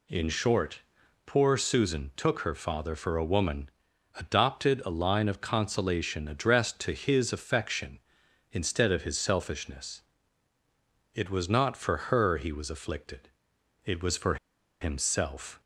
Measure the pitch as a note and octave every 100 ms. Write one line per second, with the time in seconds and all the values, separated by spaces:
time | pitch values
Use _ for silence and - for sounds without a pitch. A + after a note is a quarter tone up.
0 | _ F#2 D#2+ - B2 A2+ D2+ - _ _
1 | _ _ - C#3+ C#3 C3 - B2+ G2 D#2
2 | C#2+ - D#3+ D#3 F2 D#2 - D#2 D#2+ D#2+
3 | - E2 E2 G2+ F#2 C#2+ C#2+ _ _ _
4 | _ - - G2+ B2+ - C#3 C3+ F#2+ E2
5 | F2+ G#2 G#2+ F#2+ - A2+ G2+ - F#2 F2
6 | D#2+ - D2+ D2 A2+ A#2+ A#2 - - D#2
7 | - C3+ A#2+ G#2 - A#2+ - - C#2 C2+
8 | _ _ _ _ _ F#2 E2 - A2+ F2
9 | E2 D#2+ - F#2 - D#2 - C#2 - -
10 | _ _ _ _ _ _ _ _ _ _
11 | _ A2+ F#2+ F#2+ F2 A#2 C3+ - - E2
12 | - B2+ G2+ D#2+ E2+ D2 D2+ D#2+ - D2+
13 | - C#2+ _ _ _ _ _ _ - F2
14 | F2+ F2 F#2 - _ _ _ _ D#2+ C#2+
15 | - - D2+ C#2 - -